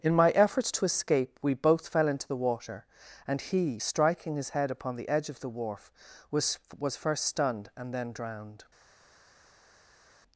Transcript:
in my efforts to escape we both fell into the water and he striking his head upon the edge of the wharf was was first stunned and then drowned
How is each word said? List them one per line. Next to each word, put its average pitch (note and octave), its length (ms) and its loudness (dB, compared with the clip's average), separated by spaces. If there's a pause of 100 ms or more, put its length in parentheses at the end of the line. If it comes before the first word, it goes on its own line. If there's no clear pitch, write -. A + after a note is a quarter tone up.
in D#3+ 120 4
my E3 160 8
efforts G#3 400 4
to - 140 -2
escape C#3 580 0
we C#3+ 100 2
both D#3 340 4
fell D#3+ 200 2
into C#3+ 200 -2
the C3+ 120 -4
water A#2 500 -2 (400)
and C#3 140 -2
he D#3+ 400 0
striking D#3 580 0
his C#3 140 -4
head C#3+ 200 -2
upon B2+ 260 -6
the A#2+ 120 -8
edge D3+ 220 0
of C#3 100 -12
the C3 100 -8
wharf A2+ 440 -8 (400)
was - 260 -2 (180)
was C#3 200 -4
first D#3 260 -4
stunned A#2 540 -2
and B2 180 -8
then A#2+ 160 -6
drowned G#2+ 540 -12 (1700)